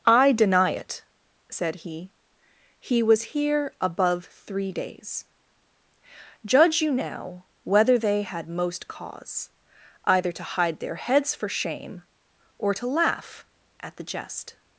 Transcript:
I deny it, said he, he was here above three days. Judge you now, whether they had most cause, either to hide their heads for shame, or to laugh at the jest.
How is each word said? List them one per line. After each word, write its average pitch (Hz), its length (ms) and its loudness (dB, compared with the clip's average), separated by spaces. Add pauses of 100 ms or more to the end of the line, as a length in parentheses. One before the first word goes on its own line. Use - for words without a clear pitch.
I 254 260 6
deny 185 400 4
it, - 340 -10 (440)
said 165 280 -6
he, 165 360 -10 (680)
he 233 240 0
was 220 180 6
here 294 580 -2
above 180 460 0
three 196 460 -6
days. - 540 -10 (1160)
Judge 302 380 4
you 311 100 0
now, 165 540 -6 (180)
whether 214 360 4
they 208 240 2
had 170 260 -8
most 175 380 -4
cause, - 640 -12 (540)
either 185 260 4
to 175 120 -10
hide 170 360 -2
their 160 160 -6
heads 277 400 2
for - 120 -6
shame, 170 560 -6 (540)
or 202 160 0
to 247 160 -4
laugh - 580 -4 (360)
at - 160 -14
the 170 60 -12
jest. - 520 -12 (240)